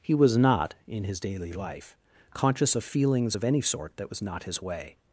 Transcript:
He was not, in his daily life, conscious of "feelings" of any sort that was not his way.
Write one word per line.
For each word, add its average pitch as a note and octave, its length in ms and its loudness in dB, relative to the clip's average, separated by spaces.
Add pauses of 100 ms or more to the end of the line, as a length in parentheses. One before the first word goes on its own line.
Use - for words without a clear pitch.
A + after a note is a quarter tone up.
He D#3 140 0
was C#3 200 6
not, A#2 380 4 (140)
in G#2 160 -6
his F#2+ 160 -4
daily F#2 340 -6
life, E2+ 420 -10 (380)
conscious C3+ 420 2
of A#2 80 -2
"feelings" B2+ 540 0
of G2 80 -4
any C3 180 2
sort - 360 -6
that - 120 -8
was - 140 -8
not F2 220 -6
his F2+ 180 -8
way. E2 360 -8 (140)